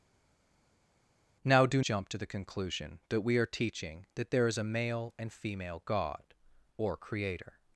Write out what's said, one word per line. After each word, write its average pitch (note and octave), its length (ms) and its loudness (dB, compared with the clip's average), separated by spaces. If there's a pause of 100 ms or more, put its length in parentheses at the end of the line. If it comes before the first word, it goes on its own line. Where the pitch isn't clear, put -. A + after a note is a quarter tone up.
(1400)
Now C3 200 8
do C3+ 160 2
jump G#2 300 0
to G#2+ 80 -6
the G2+ 80 -6
conclusion F2+ 800 -6
that A2 140 2
we A#2+ 140 2
are A#2 100 4
teaching G2 680 -6
that A#2+ 160 -6
there B2 160 4
is A2 100 0
a A2 80 -2
male A#2 540 -2
and A2+ 140 -6
female F#2 520 -6
God, F#2 500 -2 (420)
or G2+ 200 0
Creator. G2+ 580 -4 (220)